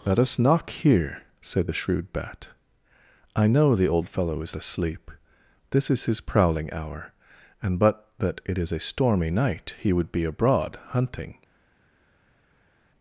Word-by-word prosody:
"Let 95 +1 +1
us 125 +1 +3
knock 150 +7 +4
here," 90 - +2 0.2
said - - -2
the - - -3
shrewd - - -3
Bat, - - -9 0.8
"I 105 0 +4
know 140 +1 +5
the 95 -2 +3
old 85 +1 0
fellow 80 -4 -3
is 80 - -6
asleep. 80 -2 -2 0.6
This 135 +1 +2
is 130 -3 +2
his 115 -1 0
prowling 80 -7 +1
hour, 80 -3 -10 0.5
and 90 -3 -2
but 110 +1 +2
that 90 -3 -3
it 95 -1 -4
is 85 -2 -2
a 80 - -3
stormy 100 -11 +1
night - - -2
he 100 -4 0
would 85 -2 -1
be 85 -1 -1
abroad 80 -2 +1
hunting. 125 0 -4
95 Hz, 150 wpm, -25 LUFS, 85-120 Hz, 0.8 s, know